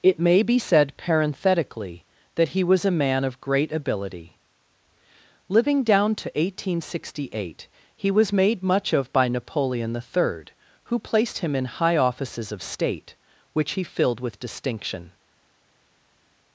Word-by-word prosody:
It 185 -3 +5
may 175 +3 +6
be 240 +2 +3
said 155 - +4
parenthetically 150 - 0 0.3
that 165 -2 +3
he 190 0 0
was 185 +1 +3
a 190 -3 +2
man 135 -2 +1
of 130 0 -5
great 140 +3 0
ability. 100 - -5 1.1
Living 265 +7 +4
down 210 -1 +4
to - - -7
eighteen 180 +1 -1
sixty 165 -1 -8
eight, 105 - -7 0.3
he 195 - -2
was 210 +1 +4
made 195 0 +2
much 190 +2 +1
of 135 -1 +1
by 130 -2 +4
Napoleon 125 -1 -2
the 120 +1 -6
Third., 85 - -1 0.3
who 240 - -2
placed 220 0 0
him 165 -6 -2
in 130 -1 -1
high 165 +5 +1
offices 125 -5 -1
of 95 -2 -9
state, - - -4 0.4
which 155 -1 -1
he 190 - -2
filled 125 -7 -1
with 120 -5 -6
distinction. 110 -8 -6
150 Hz, 150 wpm, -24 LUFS, 125-190 Hz, 1.1 s, may